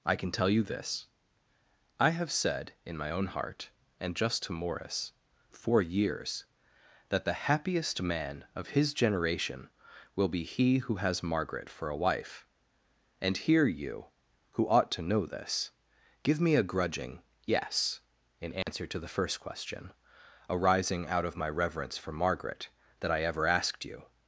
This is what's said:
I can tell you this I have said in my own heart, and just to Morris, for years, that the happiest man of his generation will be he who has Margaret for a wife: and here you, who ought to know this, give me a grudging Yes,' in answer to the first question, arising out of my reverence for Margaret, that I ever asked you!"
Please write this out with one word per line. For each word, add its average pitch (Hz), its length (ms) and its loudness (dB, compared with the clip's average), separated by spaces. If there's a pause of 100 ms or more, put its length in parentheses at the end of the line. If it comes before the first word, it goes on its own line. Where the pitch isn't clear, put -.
I 92 120 2
can 92 160 -2
tell - 180 4
you 110 140 4
this - 440 -6 (920)
I 151 120 6
have 165 200 -4
said 71 400 -2 (140)
in 82 120 -6
my 76 140 -4
own 92 160 0
heart, - 420 -6 (300)
and 90 160 -4
just - 280 0
to - 100 -6
Morris, - 600 -6 (380)
for 113 300 2
years, 90 640 -2 (640)
that 95 160 0
the - 220 -2
happiest 160 540 0
man 78 440 -2 (100)
of - 140 -6
his 143 240 2
generation 85 760 0 (460)
will 98 140 2
be 85 140 -2
he 127 360 4
who 120 160 -2
has 92 260 0
Margaret 80 480 -2
for - 180 -6
a 76 100 -2
wife: 80 500 -2 (720)
and 95 160 2
here 160 300 4
you, 71 400 -4 (460)
who - 160 2
ought - 240 4
to 87 100 -6
know 92 240 2
this, - 460 -6 (500)
give 151 180 2
me 165 140 6
a 117 80 6
grudging 80 600 -2 (220)
Yes,' - 560 0 (400)
in 82 120 -6
answer 92 340 -6
to 85 140 -6
the 80 80 -10
first - 320 -2
question, - 500 -12 (580)
arising 92 600 2
out 87 160 0
of 85 120 -4
my 80 120 -2
reverence 80 500 -2
for 80 140 -10
Margaret, 80 560 -2 (320)
that 85 100 -2
I 80 140 2
ever 80 240 0
asked - 360 0
you!" - 200 -12 (240)